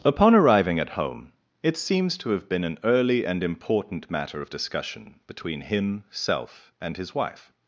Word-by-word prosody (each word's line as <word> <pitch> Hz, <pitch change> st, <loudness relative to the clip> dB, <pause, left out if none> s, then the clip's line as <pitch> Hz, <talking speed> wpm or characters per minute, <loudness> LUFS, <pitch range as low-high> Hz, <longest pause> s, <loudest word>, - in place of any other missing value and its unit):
Upon 200 Hz, +11 st, +7 dB
arriving 95 Hz, -, +7 dB
at 75 Hz, -, -2 dB
home, -, -, -6 dB, 0.3 s
it 160 Hz, +1 st, +1 dB
seems 180 Hz, +1 st, 0 dB
to 120 Hz, -, -5 dB
have 100 Hz, -3 st, -2 dB
been 90 Hz, -1 st, -1 dB
an 80 Hz, -3 st, -5 dB
early 125 Hz, +1 st, +3 dB
and 90 Hz, 0 st, -2 dB
important 90 Hz, +4 st, -3 dB
matter 75 Hz, -, -5 dB
of 70 Hz, -, -8 dB
discussion -, -, -7 dB
between 80 Hz, -4 st, -8 dB
him 100 Hz, +2 st, -2 dB
self -, -, -4 dB
and -, -, -7 dB
his 90 Hz, -2 st, -9 dB
wife. -, -, -5 dB
105 Hz, 170 wpm, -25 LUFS, 90-145 Hz, 0.3 s, Upon